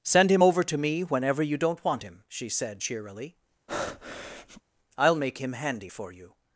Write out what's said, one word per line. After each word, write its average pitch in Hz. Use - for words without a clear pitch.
"Send 185
him 190
over 180
to 156
me 151
whenever 139
you 147
don't 165
want 147
him," 92
she 120
said, 104
cheerily. 107
"I'll 160
make 139
him 131
handy 120
for 92
you." 90